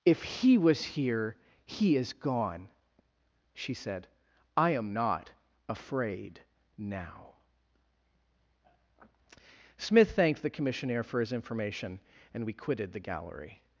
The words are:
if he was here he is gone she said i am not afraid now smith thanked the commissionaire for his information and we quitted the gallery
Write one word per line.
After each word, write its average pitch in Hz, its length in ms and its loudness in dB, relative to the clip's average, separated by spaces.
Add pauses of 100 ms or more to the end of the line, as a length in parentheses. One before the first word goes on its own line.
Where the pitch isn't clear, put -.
if 165 180 4
he 254 340 4
was 165 260 4
here 113 520 -2 (300)
he 190 300 2
is 127 180 -2
gone 101 560 -4 (840)
she - 200 -8
said 98 340 -8 (500)
i 165 140 6
am 110 220 -2
not 107 380 -2 (380)
afraid 104 720 -6 (360)
now 98 580 -10 (2500)
smith 220 340 6
thanked 160 300 2
the 151 80 -2
commissionaire 123 540 -2
for 123 160 -2
his 113 140 0
information 107 680 -6 (340)
and 113 120 -6
we 110 80 -6
quitted 104 400 -4
the 107 60 -8
gallery 82 600 -10 (200)